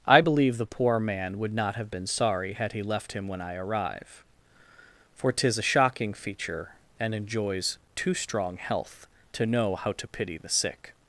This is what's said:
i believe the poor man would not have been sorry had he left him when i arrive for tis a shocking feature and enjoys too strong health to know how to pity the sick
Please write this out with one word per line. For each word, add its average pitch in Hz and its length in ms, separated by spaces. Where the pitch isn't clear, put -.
i 139 140
believe 143 380
the 117 80
poor 120 340
man 98 380
would 107 160
not 107 220
have 110 140
been 92 160
sorry 98 480
had 107 180
he 110 100
left 104 300
him 98 160
when 92 140
i 90 140
arrive 92 680
for 127 160
tis 117 260
a 107 40
shocking 123 520
feature 90 560
and 113 140
enjoys 104 640
too - 180
strong 92 440
health - 500
to 117 120
know 113 300
how 107 180
to - 140
pity 90 300
the - 120
sick - 440